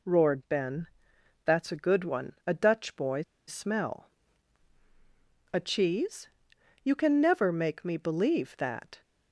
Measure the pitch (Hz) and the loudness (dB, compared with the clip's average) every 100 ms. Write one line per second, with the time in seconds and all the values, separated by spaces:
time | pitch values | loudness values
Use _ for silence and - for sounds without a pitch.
0 | - 175 151 139 _ 147 131 143 165 _ | 2 4 4 2 _ -4 -2 -8 -10 _
1 | _ _ _ _ - 165 - 160 175 196 | _ _ _ _ 0 0 0 -4 0 0
2 | 175 127 131 _ - 170 214 220 - - | 0 -6 -6 _ -6 2 2 2 -4 -6
3 | 135 135 175 _ - - 202 220 143 - | -4 -4 -8 _ -18 -10 -4 -4 -4 -8
4 | _ _ _ _ _ _ _ _ _ _ | _ _ _ _ _ _ _ _ _ _
5 | _ _ _ _ _ 180 - - 180 190 | _ _ _ _ _ -6 -4 0 0 0
6 | 370 - - _ _ _ _ _ 269 277 | -4 -8 -20 _ _ _ _ _ -2 2
7 | 311 294 320 359 190 165 165 151 175 165 | 4 4 4 4 2 2 -2 -2 -6 -4
8 | 165 160 240 330 135 - 131 113 - - | -2 0 0 0 -4 -6 -6 -6 -14 -20
9 | _ _ _ | _ _ _